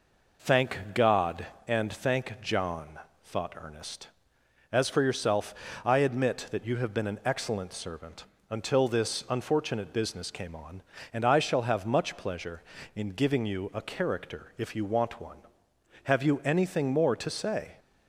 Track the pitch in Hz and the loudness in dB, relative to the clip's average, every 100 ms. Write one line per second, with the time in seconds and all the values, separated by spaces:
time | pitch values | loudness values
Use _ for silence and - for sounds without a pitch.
0 | _ _ _ _ - 131 131 - 98 98 | _ _ _ _ 4 4 4 -4 -4 4
1 | 113 104 85 85 - - - 113 107 92 | 6 6 2 -2 -12 -12 -2 0 0 -2
2 | 135 127 - 104 - 107 90 82 76 78 | 0 0 -2 -10 -2 0 0 -4 -10 -16
3 | - _ - 101 87 - 80 76 82 - | -20 _ -6 -4 -4 -10 -14 -14 -14 -14
4 | - _ _ _ _ _ _ 120 135 151 | -16 _ _ _ _ _ _ 0 2 4
5 | 135 120 113 104 - - - - 117 135 | 4 2 2 2 0 -14 -14 -4 2 4
6 | 139 120 131 - - 104 107 120 120 110 | 4 2 0 -2 -6 -6 -2 -2 0 0
7 | 107 104 127 131 - 104 90 - 92 82 | -2 -2 -2 -2 -2 -4 -4 -10 -10 -10
8 | 82 - - _ _ 110 - 135 131 117 | -12 -18 -20 _ _ -8 2 4 6 4
9 | 110 - - 127 - 151 151 113 92 117 | 2 -2 -2 -4 2 0 2 -4 -2 -2
10 | 110 90 85 - 90 82 78 92 _ - | -2 -4 -10 -10 -10 -10 -12 -16 _ -20
11 | - 113 120 147 - 135 117 107 101 139 | -8 0 4 4 4 0 2 0 2 0
12 | - - 101 87 87 85 - - - - | 0 -6 -6 -6 -8 -12 -16 -18 -12 -6
13 | 104 95 139 135 110 95 98 110 - - | -6 0 2 2 0 -2 -4 -6 -8 -4
14 | 175 92 - 80 - - 110 110 101 117 | -2 -4 -6 -14 -14 -10 -6 -4 0 0
15 | 117 - 80 80 - _ _ _ _ - | 0 -4 -14 -14 -20 _ _ _ _ -12
16 | - 135 147 143 143 170 180 165 139 139 | 0 2 4 2 2 2 2 0 2 4
17 | 160 107 - - 214 180 - - _ _ | 4 2 -2 -4 -2 -4 -6 -18 _ _